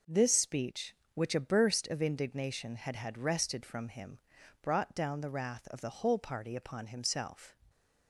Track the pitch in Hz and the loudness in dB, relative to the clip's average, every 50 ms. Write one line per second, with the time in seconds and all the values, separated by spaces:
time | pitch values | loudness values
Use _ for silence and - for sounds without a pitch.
0 | _ - 160 190 233 247 - - - _ - 143 127 120 - - - - - _ | _ 2 6 6 8 8 6 4 4 _ 0 0 0 0 -4 -8 -8 -8 -12 _
1 | _ _ _ 156 165 - - 156 131 _ 190 208 226 214 180 - - - 160 147 | _ _ _ 0 0 2 2 0 2 _ 6 6 6 6 4 0 0 -2 0 0
2 | 156 156 151 135 139 123 120 139 135 135 127 - - 117 117 110 - 135 120 110 | 2 0 2 0 -2 -2 -2 -4 -4 -4 -4 -6 -6 -8 -8 -6 -6 -6 -6 -4
3 | 117 113 110 117 123 151 170 160 - - - 123 - - - 117 117 117 - 117 | -6 -6 -6 -2 0 0 2 2 0 -2 -2 -8 -8 -8 -8 -6 -6 -6 -8 -10
4 | 98 95 101 - _ _ _ - - - - _ - 143 151 185 - - - - | -12 -12 -14 -16 _ _ _ -20 -20 -20 -20 _ 0 2 2 2 2 -2 -2 -2
5 | 160 143 143 147 147 143 135 139 127 123 120 117 _ - - 117 - 113 - - | -2 -2 -2 -2 -4 -4 -4 -4 -4 -4 -6 -10 _ -12 -12 -8 -8 -8 -6 0
6 | - 233 240 214 - - 135 113 110 117 117 127 _ - - 117 110 107 123 123 | 2 2 2 2 0 -6 -6 -6 -4 -4 -6 -6 _ -8 -10 -8 -8 -8 -10 -4
7 | 120 - - 143 113 - - - - - - _ - - _ _ _ _ _ _ | -2 -2 0 0 -4 -4 -8 -14 -20 -20 -20 _ -20 -20 _ _ _ _ _ _
8 | _ | _